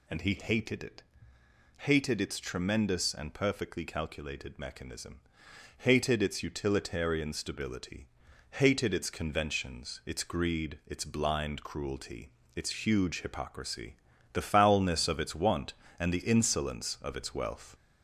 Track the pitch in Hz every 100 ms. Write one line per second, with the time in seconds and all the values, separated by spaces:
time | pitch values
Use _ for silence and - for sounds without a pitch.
0 | _ 80 92 98 - 113 - 101 - -
1 | - - - - _ _ - - - 143
2 | 135 104 95 - - 92 92 110 104 87
3 | - - 73 - 101 92 90 - 80 78
4 | 78 - 71 71 73 71 65 - 64 60
5 | - - _ _ - - - - 123 127
6 | 123 117 95 - 85 - 104 101 - 85
7 | 85 80 76 76 - 69 67 64 - -
8 | - _ - - _ - 139 131 113 90
9 | - - 80 76 76 - 65 62 64 -
10 | - 80 - 85 85 80 78 76 - -
11 | 76 76 76 76 76 71 - 76 69 67
12 | - 57 55 _ _ - - - 110 107
13 | 90 - - - - - 65 - 57 -
14 | _ _ _ - - 104 104 101 92 82
15 | - 76 78 80 101 82 - - - -
16 | 87 90 - 113 113 - 69 58 - -
17 | 71 67 - 69 57 - - - _ _